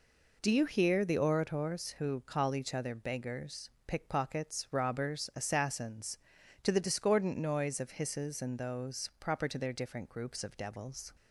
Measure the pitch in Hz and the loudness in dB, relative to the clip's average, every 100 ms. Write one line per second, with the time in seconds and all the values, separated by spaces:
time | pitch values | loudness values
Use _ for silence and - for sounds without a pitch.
0 | _ _ _ _ 208 233 302 - 175 185 | _ _ _ _ 2 4 4 4 6 6
1 | 196 160 151 156 160 151 151 170 - - | 4 4 4 4 2 -2 -2 -4 -6 -4
2 | 147 135 - 156 135 135 131 131 123 117 | -2 -2 -2 0 2 2 -2 -2 -4 -4
3 | 123 123 120 127 147 - - _ - 170 | -4 -4 -4 -6 -8 -10 -14 _ -6 -6
4 | - 151 131 156 156 - - 135 127 127 | 0 -2 0 -2 -4 -6 -2 0 0 0
5 | 143 147 - 143 - 151 143 - 117 110 | -2 -2 -6 -4 2 2 2 -2 -6 -6
6 | - - _ - - - - 190 180 - | -10 -10 _ -20 -20 0 4 4 2 2
7 | 202 208 190 - 156 147 143 139 131 - | 6 6 4 0 2 2 0 -2 -6 -2
8 | 151 - 147 143 127 123 123 123 131 - | -2 -2 -4 -4 -4 -2 -2 -2 -4 -6
9 | - _ - 156 151 135 131 120 123 123 | -8 _ -2 0 0 0 -4 -2 -4 -6
10 | 98 117 123 - 104 - 101 104 120 131 | -8 -6 -6 -6 -8 -6 -8 -6 -8 -10
11 | - - _ | -12 -16 _